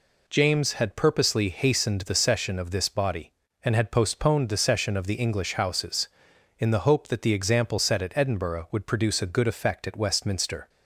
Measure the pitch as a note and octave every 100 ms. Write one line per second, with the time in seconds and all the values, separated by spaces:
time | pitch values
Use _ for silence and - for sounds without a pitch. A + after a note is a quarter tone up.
0 | _ _ _ - D3 D3+ C#3 - A2 -
1 | D#3 D3+ - A2+ G2+ - C3+ B2 - G2
2 | - G2 - A2 - F#2 F2 F#2+ - -
3 | G2 E2+ - _ _ _ B2+ A2+ A2+ A#2+
4 | A2 - D3+ D3+ A#2+ G#2 - A2+ - G2
5 | F2+ A2 A#2 G#2 F2 - F#2+ - - -
6 | - _ _ _ _ _ A2+ A2 C#3 D3
7 | - A#2+ A#2 G2+ F#2+ A#2+ A2+ G2+ - G2+
8 | F#2 D3 C3+ G#2 F2+ E2+ D#2+ A2 - A2
9 | A2 - F#2 B2+ A2+ - A2+ - - G#2
10 | G2+ - G#2 F#2 - D#2 - _